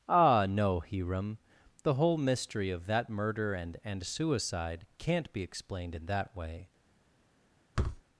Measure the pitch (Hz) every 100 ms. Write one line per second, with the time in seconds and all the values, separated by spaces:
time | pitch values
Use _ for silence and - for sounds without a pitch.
0 | - 175 160 117 98 101 101 90 - 98
1 | 90 92 104 110 _ _ - - 160 131
2 | 170 165 135 127 - 110 95 87 87 110
3 | 120 104 107 107 107 92 85 - 107 95
4 | 90 - 160 120 - 90 82 82 - -
5 | 151 175 - 104 90 - - 95 87 82
6 | 82 101 95 95 80 82 90 _ _ _
7 | _ _ _ _ _ _ _ - - -
8 | _